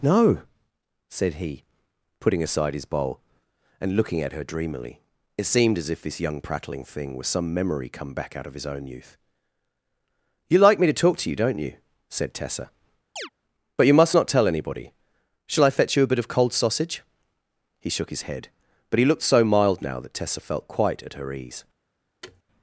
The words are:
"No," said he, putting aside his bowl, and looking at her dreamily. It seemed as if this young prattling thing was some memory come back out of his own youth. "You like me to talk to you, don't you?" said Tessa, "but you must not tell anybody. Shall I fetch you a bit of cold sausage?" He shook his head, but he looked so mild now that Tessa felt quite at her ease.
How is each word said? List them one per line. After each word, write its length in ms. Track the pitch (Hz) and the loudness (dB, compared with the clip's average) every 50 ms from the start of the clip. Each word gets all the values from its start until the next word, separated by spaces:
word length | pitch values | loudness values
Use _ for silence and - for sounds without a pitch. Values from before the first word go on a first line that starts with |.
"No," 420 | - 139 180 226 233 185 95 71 - _ _ _ _ _ _ _ _ _ _ _ _ _ | 4 4 6 6 6 4 4 2 -4 _ _ _ _ _ _ _ _ _ _ _ _ _
said 260 | - - 98 90 73 | -6 -2 -2 -2 -2
he, 280 | 78 92 78 71 - _ _ _ _ _ _ _ _ _ _ _ _ | -4 -8 -8 -8 -10 _ _ _ _ _ _ _ _ _ _ _ _
putting 220 | - 110 98 85 | 0 0 2 2
aside 320 | 82 76 - - 76 76 71 | -2 -2 0 -2 -2 -2 -4
his 120 | 73 67 | -6 -8
bowl, 360 | _ 78 73 69 65 65 _ _ _ _ _ _ _ _ _ _ _ _ _ | _ -4 -2 -2 -4 -6 _ _ _ _ _ _ _ _ _ _ _ _ _
and 160 | 90 95 95 | -4 0 0
looking 260 | 107 110 - 90 80 | 0 0 0 -2 -4
at 120 | 73 69 69 | -4 -4 -6
her 100 | 78 69 | -8 -10
dreamily. 580 | 62 76 80 82 80 73 62 60 60 65 _ _ _ _ _ _ _ _ | -8 -6 -6 -4 -4 -6 -8 -10 -12 -14 _ _ _ _ _ _ _ _
It 80 | - 101 | -6 -4
seemed 320 | - - 120 120 113 107 | 0 2 2 4 4 2
as 120 | 87 78 73 | 0 -2 -4
if 120 | 82 - | -6 -6
this 180 | - 78 - - | -6 -10 -6 -4
young 220 | 82 78 76 71 | -4 -4 -4 -6
prattling 420 | - - 76 76 - - 69 69 64 | -6 -6 -6 -6 -6 -8 -10 -10 -10
thing 320 | - - 78 71 69 65 | -12 -10 -10 -8 -8 -8
was 120 | 64 65 | -8 -6
some 260 | - - 92 85 82 82 | -4 -4 -2 -2 -2 -2
memory 360 | 87 92 95 78 71 64 62 | -2 -2 -2 -2 -4 -6 -8
come 240 | - - 73 69 65 | -10 -12 -12 -8 -8
back 220 | 78 76 - - | -8 -10 -8 -10
out 120 | 71 67 | -12 -12
of 60 | 71 65 | -10 -12
his 120 | 69 65 | -10 -8
own 220 | 71 71 69 69 | -8 -8 -8 -10
youth. 300 | 67 64 64 - - _ _ _ _ _ _ _ _ _ _ _ _ _ _ _ _ _ _ _ _ _ _ _ _ _ _ _ _ | -12 -14 -16 -18 -20 _ _ _ _ _ _ _ _ _ _ _ _ _ _ _ _ _ _ _ _ _ _ _ _ _ _ _ _
"You 100 | 156 190 | 6 8
like 200 | 196 202 214 - | 8 8 8 6
me 80 | 180 | 2
to 60 | 160 131 | 2 2
talk 240 | - - 175 - - | 4 2 2 2 2
to 100 | - 85 | -4 -6
you, 60 | 73 | -2
don't 240 | - 110 131 113 76 | 0 0 0 0 -2
you?" 180 | 76 65 62 _ _ _ _ _ _ _ | -6 -6 -8 _ _ _ _ _ _ _
said 240 | - - 73 64 _ | -6 -6 -6 -6 _
Tessa, 380 | - 76 67 - - 64 - _ _ _ _ _ _ _ _ _ - - - _ _ _ _ _ _ _ _ _ | -8 -8 -8 -8 -10 -10 -14 _ _ _ _ _ _ _ _ _ -16 -16 -16 _ _ _ _ _ _ _ _ _
"but 100 | - 117 | 2 6
you 80 | 135 143 | 6 8
must 220 | 151 165 165 - | 8 6 6 4
not 140 | 170 113 - | 2 2 4
tell 200 | - 131 110 95 | 2 2 2 2
anybody. 440 | 80 78 - - 65 60 60 - _ _ _ _ _ _ _ _ _ _ _ | 0 -2 -4 -6 -10 -10 -12 -16 _ _ _ _ _ _ _ _ _ _ _
Shall 180 | - - - 147 | -4 2 4 4
I 60 | 135 | 4
fetch 260 | - - 135 107 - | 4 2 0 2 2
you 60 | 143 | 2
a 60 | 135 113 | 2 2
bit 100 | 127 120 | 2 -2
of 100 | 117 - | -2 -2
cold 240 | - 127 123 123 | 0 0 0 0
sausage?" 500 | - - 123 113 - - 165 165 - - _ _ _ _ _ _ _ _ _ _ _ _ _ _ _ _ | 0 0 -2 -2 0 -2 -4 -6 -6 -12 _ _ _ _ _ _ _ _ _ _ _ _ _ _ _ _
He 100 | _ 85 | _ -6
shook 200 | - - 80 - | -4 -4 -6 -6
his 120 | 73 - | -8 -10
head, 260 | - - 71 64 - - _ _ _ _ _ _ _ _ | -8 -8 -10 -10 -10 -16 _ _ _ _ _ _ _ _
but 100 | - 110 | 2 4
he 60 | 123 | 4
looked 160 | 139 160 - | 4 2 2
so 220 | - - 139 120 113 | 2 4 4 6 6
mild 360 | 107 104 104 104 101 92 - | 6 4 4 4 4 2 0
now 200 | 76 67 65 62 | -4 -8 -8 -8
that 140 | 62 - - | -10 -12 -10
Tessa 260 | - 82 - - - | -8 -8 -8 -8 -10
felt 280 | - - 76 - _ - | -6 -6 -6 -6 _ -6
quite 340 | - - 110 95 76 - | -2 0 0 0 0 -4
at 120 | - 69 - | -10 -14 -12
her 180 | 71 69 67 | -10 -8 -8
ease. 320 | 69 67 64 62 - - - _ _ _ _ _ _ _ _ _ _ _ - - _ _ _ _ _ _ | -8 -10 -12 -12 -16 -18 -20 _ _ _ _ _ _ _ _ _ _ _ -20 -20 _ _ _ _ _ _